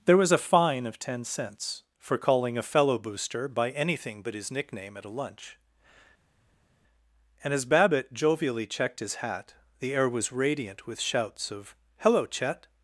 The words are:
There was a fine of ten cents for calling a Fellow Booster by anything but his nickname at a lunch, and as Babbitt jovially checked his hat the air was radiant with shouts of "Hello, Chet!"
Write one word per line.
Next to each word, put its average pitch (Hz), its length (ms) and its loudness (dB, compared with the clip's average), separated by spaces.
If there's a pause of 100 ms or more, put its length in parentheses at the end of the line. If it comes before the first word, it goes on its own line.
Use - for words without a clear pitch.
There 175 120 8
was 185 140 4
a 175 80 6
fine 151 480 4
of 110 100 -8
ten 123 260 -6
cents - 600 -8 (160)
for - 180 -2
calling 123 400 2
a 117 60 -2
Fellow 143 340 2
Booster 110 500 -6
by 120 220 -2
anything 135 540 -4
but 110 100 -6
his 104 160 -8
nickname 104 480 -8
at 101 80 -14
a 104 40 -10
lunch, 110 500 -12 (1800)
and 143 100 -2
as 135 140 -2
Babbitt 151 480 4
jovially 139 540 0
checked - 320 -4
his 104 160 -6
hat 104 380 -8 (260)
the 135 140 -4
air 135 140 2
was 120 240 -2
radiant 127 540 -2
with 113 140 -10
shouts - 500 -2
of 101 240 -12 (220)
"Hello, 214 280 4
Chet!" - 440 -6 (160)